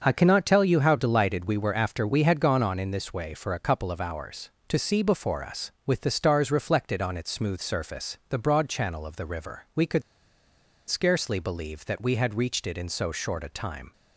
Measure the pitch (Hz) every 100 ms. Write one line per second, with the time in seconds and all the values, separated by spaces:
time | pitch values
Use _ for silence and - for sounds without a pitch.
0 | 135 - 180 196 - 196 196 165 147 143
1 | 117 113 101 92 87 104 104 101 110 -
2 | 107 143 156 160 147 131 107 90 95 98
3 | - 92 78 78 104 87 - 135 92 85
4 | 87 78 57 - - _ _ 151 - 208
5 | 208 185 110 73 101 - - _ - 127
6 | - - 160 147 131 143 - 156 - 92
7 | 92 90 - - 107 92 - 90 80 67
8 | - - _ 127 143 151 147 - 101 80
9 | 78 78 82 82 - - - - 165 156
10 | - _ _ _ _ _ _ _ - -
11 | 180 180 - 98 95 87 78 78 - 98
12 | 120 120 123 104 123 - - 85 87 -
13 | 90 78 - 85 - - 98 71 64 _
14 | _